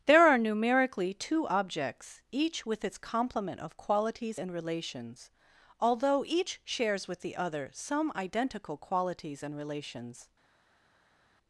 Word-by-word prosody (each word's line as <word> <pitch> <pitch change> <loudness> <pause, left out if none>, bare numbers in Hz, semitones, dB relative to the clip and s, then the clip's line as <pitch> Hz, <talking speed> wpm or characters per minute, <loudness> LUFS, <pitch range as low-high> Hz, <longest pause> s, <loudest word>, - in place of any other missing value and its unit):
There 320 +4 +12
are 275 -5 +9
numerically 220 -3 +3
two 315 +9 -1
objects, 170 - -2
each 300 -1 -1
with 220 -1 -3
its 190 -2 -4
complement 230 -7 -2
of 155 - -11
qualities 220 +2 -1
and 185 -1 -6
relations, 165 -8 -7 0.5
although 255 +4 +3
each 365 +7 -1
shares 205 -6 0
with 180 -1 -8
the - - -8
other 155 -7 -4
some 295 +1 -2
identical 195 - -3
qualities 170 -4 -3
and 145 0 -7
relations. 145 -5 -9
200 Hz, 125 wpm, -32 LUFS, 165-250 Hz, 0.5 s, There